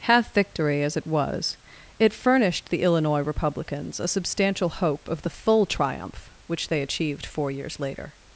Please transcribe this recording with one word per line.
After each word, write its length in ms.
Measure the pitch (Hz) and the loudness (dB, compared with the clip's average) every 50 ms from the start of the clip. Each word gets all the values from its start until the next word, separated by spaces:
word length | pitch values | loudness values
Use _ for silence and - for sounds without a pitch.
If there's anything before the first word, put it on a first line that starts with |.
| - | 4
Half 280 | - 233 240 220 - - | 6 4 4 4 2 2
victory 480 | 208 190 - - - 156 147 143 143 | 0 0 2 -2 0 0 2 2 2
as 160 | 147 147 - | 0 0 -2
it 80 | 156 - | -4 -4
was, 520 | 160 156 151 135 - - - - - - - - - - - - - - - | 0 0 0 0 0 -2 -2 -4 -6 -6 -8 -18 -20 -20 -20 -20 -20 0 2
it 140 | 220 220 - | 2 2 2
furnished 560 | - - 254 254 262 226 180 170 - - - | 2 2 4 4 6 4 2 2 -2 -4 -4
the 120 | 180 156 | -2 2
Illinois 400 | - 180 170 165 156 151 151 147 | 4 4 4 4 4 2 2 0
Republicans 800 | 143 147 151 - - 151 143 - 143 - 143 143 156 170 151 - | 0 -2 -2 0 -2 -2 -2 -4 -6 -6 -6 -6 -6 -8 -8 -6
a 80 | - | -4
substantial 640 | 175 - 196 180 - - - 196 196 190 - 190 170 | -2 -2 -2 -4 -2 0 0 0 0 2 0 -2 -2
hope 380 | - - 190 160 143 151 - | 0 0 0 0 0 -2 -4
of 140 | - 160 147 | -6 -6 -4
the 80 | - 165 | -4 -8
full 380 | - - - 220 220 220 202 | -8 -2 2 4 4 4 4
triumph 640 | - - - 147 131 135 - 85 - - - - - - - - | 2 0 -2 -2 -2 -2 -6 -10 -12 -12 -14 -16 -18 -20 -20 -8
which 220 | - 170 - - - | -8 -6 -6 -4 -2
they 120 | 165 151 | -2 -2
achieved 440 | 139 139 - - 165 151 143 147 - | -2 -4 -2 -2 -2 -2 -2 -6 -10
four 260 | - - - 147 139 | -8 -4 -4 -4 -4
years 280 | 139 135 135 - - - | -4 -6 -8 -10 -6 -6
later. 360 | 143 135 139 - - 143 - - - - - | -6 -6 -6 -8 -12 -14 -16 -20 -20 -20 -20